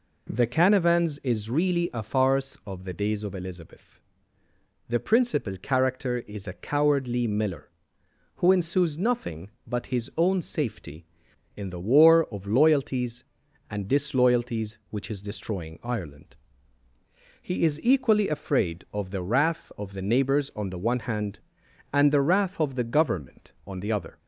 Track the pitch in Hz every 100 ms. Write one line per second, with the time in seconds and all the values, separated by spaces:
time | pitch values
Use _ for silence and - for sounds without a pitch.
0 | _ _ - 110 120 160 185 208 170 170
1 | 170 147 131 113 104 135 185 175 170 117
2 | 107 135 131 135 - - - 92 92 85
3 | 104 107 101 92 92 87 80 - - -
4 | _ _ _ _ _ _ _ _ - 120
5 | - 240 240 143 107 95 - 131 131 -
6 | 127 123 - 104 95 - - 147 147 139
7 | 123 120 117 104 107 78 - _ _ _
8 | _ _ _ _ 180 190 170 185 170 147
9 | 214 240 - 80 95 _ - 120 - 123
10 | 113 - 175 190 - - 131 - - 76
11 | - _ _ _ _ - 98 87 95 143
12 | 160 165 - 101 98 113 156 147 - 127
13 | 123 - _ _ _ _ _ 104 98 139
14 | - 127 123 123 120 113 107 - _ 107
15 | - 101 101 - - 98 80 80 120 117
16 | 80 71 - - _ _ _ _ _ _
17 | _ _ _ _ - 180 165 147 240 262
18 | 247 208 208 151 - 139 90 85 - 104
19 | 92 95 90 123 160 165 - - 98 95
20 | 95 123 135 143 139 - 98 87 104 123
21 | - 107 104 - _ _ _ _ _ 143
22 | 143 143 139 196 190 - 147 127 117 139
23 | 151 92 67 - - _ - 95 104 110
24 | 82 -